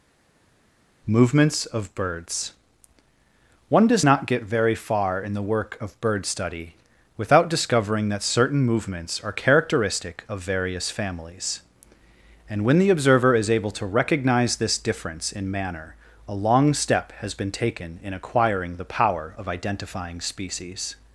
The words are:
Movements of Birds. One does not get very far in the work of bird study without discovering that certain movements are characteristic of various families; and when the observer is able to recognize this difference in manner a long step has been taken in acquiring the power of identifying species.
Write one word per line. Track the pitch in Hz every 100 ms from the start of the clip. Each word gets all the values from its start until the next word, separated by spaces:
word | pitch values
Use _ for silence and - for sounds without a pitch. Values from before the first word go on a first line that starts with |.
| _ _ _ _ _ _ _ _ _ _ -
Movements | 110 123 147 151 - -
of | 113 101
Birds. | - 92 85 87 - - _ _ _ _ _ _ _ _ _ _ _ _
One | 160 220
does | 233
not | 143 139 -
get | 123
very | 95 113 113
far | 110 - 107 98 92
in | 101
the | 101
work | 101 110 104 -
of | 110 _
bird | 113 101 85
study | - 87 82 82 _ _ _ _ -
without | 104 151 170
discovering | 165 - 120 101 107 104
that | 101
certain | - - 135 143
movements | 123 117 98 90 82 -
are | 107
characteristic | - - 147 160 151 101 - - - -
of | 101
various | 87 95 92 90 -
families; | - 101 85 82 87 - - _ _ _ _ _ _ - - -
and | 104
when | 107 160
the | 196
observer | 170 139 131 127
is | 117 107
able | 113 101
to | -
recognize | 101 107 135 156 127 120 117 -
this | 110 -
difference | - - 85 80 -
in | 104 95
manner | 98 95 82 80 - - - -
a |
long | 101 104 123 147
step | 143 - 104 - -
has | 104
been | - 98
taken | - 117 - 85 87
in | 101
acquiring | 92 - 123 113 98 87
the | 87
power | 87 - 113 85 78 95
of | 92
identifying | 90 104 98 92 101 85 87
species. | - - 92 - 90 95 - - -